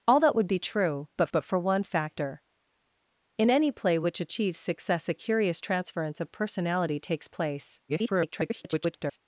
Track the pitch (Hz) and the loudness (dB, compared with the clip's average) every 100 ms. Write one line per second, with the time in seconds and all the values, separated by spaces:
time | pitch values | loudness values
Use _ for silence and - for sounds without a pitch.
0 | - 277 214 - 180 185 - 220 180 143 | 4 6 6 2 0 0 0 0 0 0
1 | 147 - 170 165 - 185 180 196 196 170 | -8 -2 0 0 0 -2 2 0 0 -4
2 | 156 - 139 - _ _ _ _ _ _ | -4 -4 -6 -6 _ _ _ _ _ _
3 | _ _ _ - 226 269 302 - 190 165 | _ _ _ 2 4 6 4 2 2 2
4 | 170 - 170 - 202 170 - 165 - 170 | 2 -2 -4 0 0 0 -4 -4 -2 -2
5 | - 160 - 220 196 165 - 185 180 - | 0 -4 0 2 2 0 -2 -2 -2 -4
6 | 156 151 165 - 214 - 170 180 165 147 | -4 -4 -8 -4 -4 -2 0 0 0 -2
7 | - 160 - - 160 143 - - _ - | -2 -4 -6 -4 -4 -4 -10 -16 _ -2
8 | 226 185 - - 165 - - 160 170 - | 0 0 0 -2 -4 -4 -4 -2 -2 -4
9 | 147 - | -8 -6